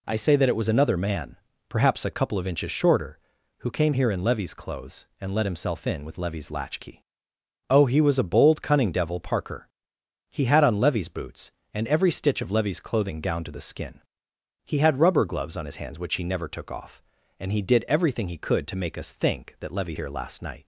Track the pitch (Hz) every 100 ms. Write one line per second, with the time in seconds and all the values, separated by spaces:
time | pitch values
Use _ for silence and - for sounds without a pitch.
0 | - 110 - 143 131 110 107 113 139 87
1 | 101 92 62 - _ _ _ 113 139 -
2 | 98 - 139 101 92 85 85 - 175 135
3 | 71 - _ _ _ _ 120 - 151 139
4 | 127 92 98 117 90 - - 71 67 -
5 | - _ 98 101 101 87 98 82 - 80
6 | 76 90 87 80 69 76 67 - - -
7 | _ _ _ _ _ _ _ 139 135 139
8 | 147 131 92 104 147 151 - 147 110 90
9 | 85 87 - 107 - 67 _ _ _ _
10 | _ _ _ - 123 147 143 101 131 123
11 | 80 - 65 - - _ _ 107 113 156
12 | 180 - 147 113 90 104 104 90 - 113
13 | 98 78 87 85 80 69 - - 69 -
14 | _ _ _ _ _ _ - 147 156 131
15 | 170 165 92 82 71 87 76 - 69 73
16 | 87 - 87 92 82 - - 57 - -
17 | _ _ _ _ 92 107 98 120 - 151
18 | 170 123 92 82 - 107 71 95 87 76
19 | - - 151 69 - _ 78 92 87 78
20 | 73 69 64 - 80 64